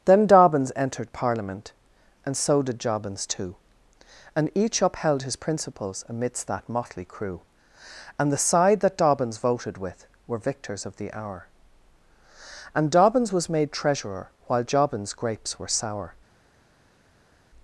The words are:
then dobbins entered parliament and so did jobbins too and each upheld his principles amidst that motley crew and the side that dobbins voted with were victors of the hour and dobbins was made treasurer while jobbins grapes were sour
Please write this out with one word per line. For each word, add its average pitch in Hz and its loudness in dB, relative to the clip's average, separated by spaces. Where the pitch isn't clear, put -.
then 202 8
dobbins 170 8
entered 131 -4
parliament 107 -4
and 139 -4
so 143 2
did 123 -6
jobbins 104 -4
too 95 -8
and 151 0
each 214 0
upheld 156 0
his 131 -6
principles 131 -6
amidst 120 -6
that 98 -6
motley 117 -6
crew 95 -10
and 143 2
the 139 0
side 190 4
that 190 0
dobbins 135 2
voted 120 -2
with 92 -10
were 113 -6
victors 107 -8
of 95 -12
the 101 -10
hour 104 -12
and 151 0
dobbins 214 4
was 180 -2
made 151 0
treasurer 107 -4
while 123 0
jobbins 127 0
grapes - -6
were 92 -10
sour 104 -6